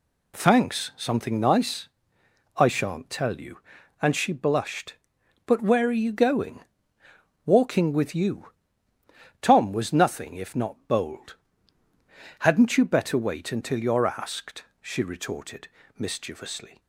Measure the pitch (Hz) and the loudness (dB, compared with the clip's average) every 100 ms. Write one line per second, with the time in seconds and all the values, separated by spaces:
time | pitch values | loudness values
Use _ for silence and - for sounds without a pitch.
0 | _ _ _ - 170 247 - - - - | _ _ _ 2 6 6 4 -6 -10 -8
1 | - 117 113 110 113 196 - - - _ | -2 -2 -2 0 4 4 0 -8 -14 _
2 | _ _ _ _ _ - 131 - 101 80 | _ _ _ _ _ 2 2 2 -4 -6
3 | - - 131 85 69 - _ - _ _ | -12 -6 -4 -4 -12 -18 _ -20 _ _
4 | 151 143 - 151 151 143 - - - - | -2 0 -4 -2 0 -2 -4 -12 -14 -20
5 | _ _ _ _ - 226 202 240 240 233 | _ _ _ _ -2 0 4 2 2 0
6 | 226 208 240 262 - - _ _ _ _ | -2 2 2 2 -4 -12 _ _ _ _
7 | - _ _ _ - 214 254 190 165 147 | -20 _ _ _ 4 4 4 2 2 2
8 | 147 165 196 127 - _ _ _ _ _ | 0 -2 -2 -4 -14 _ _ _ _ _
9 | _ _ - _ - 269 104 104 113 151 | _ _ -20 _ 6 6 4 -4 0 2
10 | 175 - - 90 95 127 110 - _ 110 | 2 0 -12 -10 -6 -4 -4 -8 _ 0
11 | 80 78 - - _ _ _ _ _ _ | 0 -8 -16 -20 _ _ _ _ _ _
12 | _ - - - 156 165 233 - 220 139 | _ -20 -20 0 2 4 4 4 2 0
13 | - 131 110 80 - 117 - 120 117 120 | 0 -2 -2 -6 -6 -8 -4 -4 0 0
14 | 110 - - - - - - _ - - | 0 -4 -10 -12 -14 -20 -20 _ -10 -6
15 | 92 87 - 80 - 104 - _ _ - | -6 -6 -10 -10 -12 -18 -20 _ _ -10
16 | 101 - - - - - - _ | -8 -8 -12 -14 -14 -14 -16 _